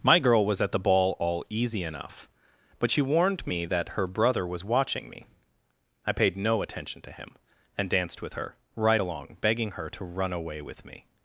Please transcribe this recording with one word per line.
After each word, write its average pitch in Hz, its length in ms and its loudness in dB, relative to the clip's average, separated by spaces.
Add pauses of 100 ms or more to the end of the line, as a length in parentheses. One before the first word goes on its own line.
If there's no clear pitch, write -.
My 156 160 8
girl 120 260 6
was 101 160 2
at 101 100 2
the 101 80 0
ball 95 400 4
all 87 300 0
easy 113 340 -2
enough, - 440 -10 (520)
but 120 100 0
she - 120 2
warned 165 440 2
me 87 200 -2
that 87 240 0
her 95 180 -2
brother 101 400 2
was 87 160 -6
watching 117 460 -2
me. - 160 -16 (800)
I 107 80 0
paid 98 240 2
no 107 240 0
attention - 420 -8
to - 80 -14
him, - 260 -16 (400)
and 95 140 -2
danced 92 320 -2
with 82 120 -8
her - 200 -6 (220)
right 110 260 4
along, 85 400 -6
begging 110 320 0
her 80 200 -8
to - 120 -10
run 90 300 -2
away 80 260 -4
with 67 240 -12
me. - 220 -18 (180)